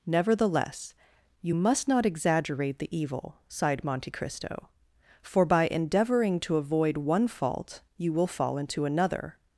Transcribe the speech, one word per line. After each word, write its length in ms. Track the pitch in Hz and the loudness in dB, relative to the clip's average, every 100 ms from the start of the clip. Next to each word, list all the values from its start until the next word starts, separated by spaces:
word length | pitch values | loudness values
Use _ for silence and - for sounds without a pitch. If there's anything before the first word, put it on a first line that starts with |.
"Nevertheless, 880 | - 165 190 220 220 156 - - - _ _ _ _ _ | 2 2 4 4 4 2 0 -6 -16 _ _ _ _ _
you 120 | 170 | -2
must 360 | 165 202 277 - | 2 2 2 2
not 180 | 254 | 2
exaggerate 720 | 214 160 175 160 151 139 139 139 | 2 0 2 2 0 -4 -4 -4
the 160 | 151 | -6
evil," 420 | 165 147 131 - - _ | -4 -4 -6 -10 -18 _
sighed 360 | - 151 139 | -2 0 0
Monte 280 | 147 131 - | -2 -6 -6
Cristo, 580 | - 143 - - - - _ _ _ _ _ | -8 -8 -8 -10 -10 -14 _ _ _ _ _
"for 220 | - 190 | -2 2
by 220 | 170 170 165 | 4 4 4
endeavoring 720 | 160 160 190 226 247 214 175 | 0 2 2 2 2 2 0
to 160 | - 156 | 0 0
avoid 400 | 143 160 156 151 | 2 2 2 0
one 300 | 147 175 233 | 0 2 0
fault 540 | - 131 - 180 - _ - | 0 -4 -4 -10 -16 _ -6
you 160 | 170 | -2
will 140 | 156 180 | 0 -2
fall 300 | - 127 135 | 0 -2 -2
into 280 | 143 - | -4 -4
another. 540 | 147 151 185 - 156 - _ | -2 0 0 -2 -8 -16 _